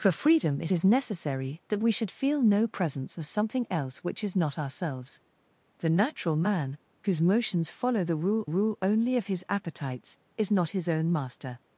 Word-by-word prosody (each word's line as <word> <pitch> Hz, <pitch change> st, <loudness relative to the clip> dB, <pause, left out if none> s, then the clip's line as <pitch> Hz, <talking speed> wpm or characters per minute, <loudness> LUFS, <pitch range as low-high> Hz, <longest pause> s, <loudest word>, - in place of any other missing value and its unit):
For 195 Hz, -, +5 dB
freedom 295 Hz, -, +3 dB
it 165 Hz, +3 st, 0 dB
is 180 Hz, -1 st, +1 dB
necessary 165 Hz, -, +1 dB
that 210 Hz, -1 st, -1 dB
we 230 Hz, +1 st, +4 dB
should 220 Hz, -1 st, -1 dB
feel 280 Hz, +7 st, 0 dB
no 220 Hz, 0 st, +5 dB
presence 145 Hz, -9 st, -4 dB
of 160 Hz, -3 st, -5 dB
something 220 Hz, +6 st, -1 dB
else 140 Hz, -7 st, -3 dB
which 175 Hz, +4 st, -4 dB
is 200 Hz, -2 st, -3 dB
not 155 Hz, -6 st, +1 dB
ourselves. 140 Hz, -3 st, -5 dB, 0.6 s
The 165 Hz, -, -1 dB
natural 170 Hz, -, +2 dB
man, 155 Hz, -6 st, 0 dB, 0.2 s
whose 185 Hz, -6 st, 0 dB
motions 180 Hz, -3 st, +2 dB
follow 240 Hz, -7 st, 0 dB
the 165 Hz, -1 st, 0 dB
rule 205 Hz, +7 st, 0 dB
rule 205 Hz, +7 st, 0 dB
only 225 Hz, +6 st, +3 dB
of 235 Hz, -, 0 dB
his 190 Hz, -3 st, -3 dB
appetites, 150 Hz, -10 st, -5 dB, 0.2 s
is 215 Hz, -2 st, -1 dB
not 180 Hz, -5 st, +3 dB
his 185 Hz, -1 st, -3 dB
own 165 Hz, 0 st, +1 dB
master. 130 Hz, -4 st, -4 dB
180 Hz, 185 wpm, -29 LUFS, 155-215 Hz, 0.6 s, For